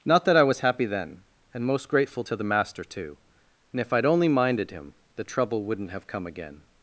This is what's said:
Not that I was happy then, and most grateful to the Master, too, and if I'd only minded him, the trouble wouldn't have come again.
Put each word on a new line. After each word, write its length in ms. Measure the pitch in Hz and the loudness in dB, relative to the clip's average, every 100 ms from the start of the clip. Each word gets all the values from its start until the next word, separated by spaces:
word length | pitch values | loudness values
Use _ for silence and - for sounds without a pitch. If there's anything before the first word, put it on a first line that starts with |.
Not 220 | - 170 | 4 4
that 120 | 180 165 | 6 6
I 60 | |
was 180 | 139 127 | 6 4
happy 240 | 127 123 | 0 0
then, 360 | 117 101 78 87 _ _ _ | -2 -2 -6 -12 _ _ _
and 120 | 123 | -6
most 220 | 123 135 - | -2 -2 0
grateful 360 | 135 139 - | 0 0 -4
to 140 | 117 107 | -6 -4
the 60 | |
Master, 400 | 104 104 101 - | 0 0 0 -6
too, 340 | 85 - 78 73 _ _ _ _ _ | -12 -10 -10 -14 _ _ _ _ _
and 100 | 127 | -6
if 100 | 120 | 0
I'd 140 | 120 | 2
only 240 | 135 170 170 | 4 4 4
minded 420 | 139 127 117 90 | 4 2 0 -4
him, 220 | 87 71 _ _ - | -8 -16 _ _ -12
the 60 | |
trouble 400 | 104 - 117 117 | -6 -2 -2 -2
wouldn't 280 | 104 107 95 | -4 -6 -6
have 160 | 95 - | -10 -10
come 180 | 104 | -10
again. 360 | 87 80 78 73 _ _ | -8 -12 -14 -16 _ _